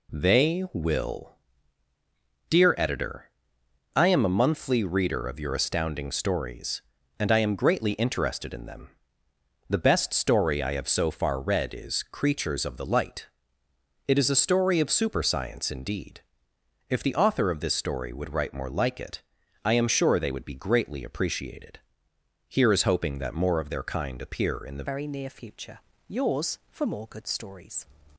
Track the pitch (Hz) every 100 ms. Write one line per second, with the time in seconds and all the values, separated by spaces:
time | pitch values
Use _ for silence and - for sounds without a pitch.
0 | - 76 87 117 156 175 185 - 80 73
1 | 58 52 - _ _ _ _ _ _ _
2 | _ _ _ _ _ 170 180 - 78 67
3 | 57 - - _ _ _ _ _ _ -
4 | 180 170 98 95 131 160 - 123 95 95
5 | 92 64 60 67 73 67 - 87 82 76
6 | 69 - 101 87 62 60 - - _ _
7 | _ _ 107 110 107 98 135 185 110 104
8 | 123 - 71 - 69 58 55 52 - _
9 | _ _ _ _ _ _ _ 98 127 175
10 | - - - 113 82 73 67 71 67 -
11 | 82 - 80 67 73 95 65 60 53 -
12 | - - 147 143 - 71 73 64 67 117
13 | 87 - - _ _ _ _ _ _ _
14 | - 135 127 139 - 185 185 175 151 -
15 | 220 87 - 73 64 - - 69 67 98
16 | - - _ _ _ _ _ _ _ 127
17 | 139 - 208 - 95 80 78 - - 67
18 | 62 62 73 76 73 67 65 73 123 -
19 | 53 - _ _ _ _ 107 117 117 -
20 | 165 95 76 65 65 65 95 120 - 71
21 | 58 - 92 - 64 - - - _ _
22 | _ _ _ _ _ - 120 98 - 90
23 | 80 69 65 73 92 82 73 73 - 82
24 | 71 62 62 - 95 62 67 69 71 139
25 | 147 139 135 - 107 - - 135 _ _
26 | _ 214 269 139 170 - _ - 262 110
27 | 110 113 - - 101 95 80 - - -
28 | -